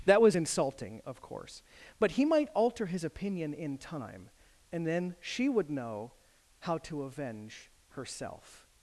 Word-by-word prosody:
That 200 +2 +10
was 215 -5 +10
insulting, 135 -8 0
of - - -11
course, - - -13 0.4
but 215 -2 +4
he 265 - +4
might 300 -1 +5
alter 230 -4 +2
his 185 0 -4
opinion 165 -1 -4
in 145 -3 -6
time 125 - -11 0.4
and 170 -1 -4
then 175 +2 -1
she 250 +8 0
would 210 - +2
know 115 -4 -6 0.5
how 165 -2 -1
to 155 -3 -7
avenge 125 -6 -10 0.2
herself. - - -11
165 Hz, 150 wpm, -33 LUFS, 135-200 Hz, 0.5 s, That